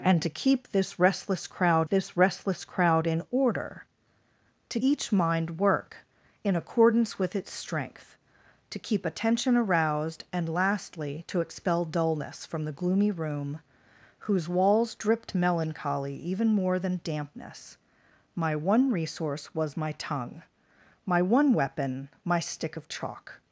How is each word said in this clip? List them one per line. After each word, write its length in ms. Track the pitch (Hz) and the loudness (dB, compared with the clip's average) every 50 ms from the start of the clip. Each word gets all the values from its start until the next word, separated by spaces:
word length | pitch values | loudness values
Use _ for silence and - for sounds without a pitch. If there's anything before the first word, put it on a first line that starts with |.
| - | 4
And 180 | 185 185 160 | 4 4 4
to 80 | - 165 | 2 -2
keep 420 | - - - 262 277 247 - - | -4 0 2 2 2 2 0 -2
this 280 | - 196 190 - - - | 0 0 0 0 0 4
restless 480 | 180 190 - - - - 190 - - | 4 4 4 0 -4 -4 -4 -4 -6
crowd 420 | - - - 185 175 165 165 160 - | -14 -4 0 2 4 4 4 2 2
this 280 | 196 190 - - - | 0 0 0 0 4
restless 480 | 175 180 196 - - - 208 175 - - | 4 4 4 4 -2 -4 -4 -4 -4 -8
crowd 420 | - - - 180 170 160 160 160 | -8 -2 2 4 4 4 4 2
in 160 | 165 165 165 - _ | 2 0 -2 -2 _
order, 560 | 240 262 269 247 175 175 - - - - - _ _ _ _ _ _ _ _ _ _ _ _ _ _ _ _ _ | 0 2 2 2 0 -2 -6 -8 -10 -14 -18 _ _ _ _ _ _ _ _ _ _ _ _ _ _ _ _ _
to 80 | - 233 | -4 0
each 320 | 220 262 294 - - - | 2 2 2 0 0 0
mind 480 | 208 190 170 165 165 165 165 160 165 160 | 2 2 4 2 2 0 0 -2 -2 0
work 380 | 196 202 170 107 - _ - - - _ _ _ _ _ _ _ _ | 2 2 2 2 -2 _ -20 -20 -20 _ _ _ _ _ _ _ _
in 120 | 208 180 | 0 0
accordance 640 | 170 - - - 240 226 233 214 233 233 - - - | 0 -2 -2 4 6 6 6 6 4 0 0 0 -2
with 160 | 190 180 - | -2 -2 -2
its 160 | 196 - - | -6 -6 -6
strength, 640 | - - - - 170 156 131 - - - - - - _ _ _ _ _ _ - _ _ _ _ | -12 -12 -10 -6 -6 -6 -6 -6 -12 -18 -20 -20 -20 _ _ _ _ _ _ -20 _ _ _ _
to 100 | - - | -14 -14
keep 240 | - - 220 190 - | -4 -2 -2 -2 -2
attention 540 | 170 - - - 226 233 233 - 262 240 | -4 -6 -2 0 0 0 2 2 2 2
aroused 640 | 240 233 196 180 165 160 156 151 151 151 165 160 - - _ | 2 2 2 2 2 2 2 0 0 -2 -4 -6 -8 -14 _
and 200 | - 180 170 165 | -4 -4 -2 -2
lastly 720 | 160 175 185 196 208 185 - - - 170 151 143 139 160 - | 0 0 0 0 0 -2 -6 -10 -10 -8 -6 -6 -6 -8 -10
to 140 | - - 180 | -4 -2 -2
expel 420 | 165 - - - _ 180 170 170 175 | -2 -2 -8 -4 _ 0 0 0 0
dullness 640 | 160 151 170 165 160 160 151 139 - 156 - - | 0 0 0 2 2 0 -2 -4 -8 -10 -14 -12
from 180 | - - 160 151 | -8 -6 -6 -6
the 80 | 151 | -6
gloomy 400 | 143 143 180 180 185 196 208 208 | -6 -4 -2 0 2 2 2 2
room, 480 | 202 165 160 151 147 147 143 143 147 160 _ _ _ _ _ _ _ - - - _ _ | 0 -2 -4 -4 -4 -4 -4 -6 -8 -10 _ _ _ _ _ _ _ -20 -20 -20 _ _
whose 280 | - - 202 185 156 | -2 0 0 0 0
walls 460 | 165 180 180 185 196 208 220 233 226 - | 0 0 2 4 4 4 4 2 -2 -4
dripped 400 | _ - 208 226 220 - - - | _ 0 0 0 0 -2 -4 -2
melancholy 800 | 180 175 180 175 165 160 160 160 - - 151 143 143 139 139 139 | 0 2 2 2 0 -2 -4 -4 -6 -4 -4 -4 -2 -4 -6 -8
even 320 | - 139 175 185 185 226 | -8 -6 -6 -2 0 2
more 320 | 226 214 202 185 185 185 185 | 2 2 2 2 0 0 0
than 220 | 170 180 180 170 _ | 0 -2 -4 -4 _
dampness, 720 | 170 151 151 147 - _ - - - - - - - - _ _ _ _ _ _ _ _ _ _ _ _ | -4 -4 -4 -6 -8 _ -16 -16 -14 -16 -18 -20 -20 -20 _ _ _ _ _ _ _ _ _ _ _ _
my 220 | 170 160 160 151 | -2 -2 0 0
one 340 | 151 151 180 208 240 269 277 | 0 0 2 4 4 4 2
resource 640 | 233 170 160 147 - - 160 151 139 156 - - _ | 2 0 -2 -4 -4 -4 -4 -4 -4 -6 -8 -8 _
was 220 | 160 160 151 143 | -2 -2 -2 -2
my 160 | 165 156 156 147 | -4 -4 -4 -6
tongue, 440 | - - - 156 135 120 123 - 170 - _ _ _ _ _ _ _ _ _ _ _ _ | -8 -6 -6 -4 -4 -6 -8 -12 -16 -20 _ _ _ _ _ _ _ _ _ _ _ _
my 160 | 190 180 175 | 0 2 2
one 300 | 180 180 220 269 302 285 | 4 4 4 4 4 4
weapon 560 | 226 160 139 135 - - 139 135 127 131 135 139 _ _ _ | 4 4 2 0 -2 -4 -4 -2 -4 -6 -8 -12 _ _ _
my 160 | 170 175 170 | -2 0 0
stick 380 | - - - - - 151 - | -2 -6 -8 -8 -8 -6 -6
of 100 | 160 - | -8 -12
chalk. 540 | _ - - - - 113 - _ - - - _ _ | _ -10 -8 -8 -8 -8 -12 _ -20 -20 -20 _ _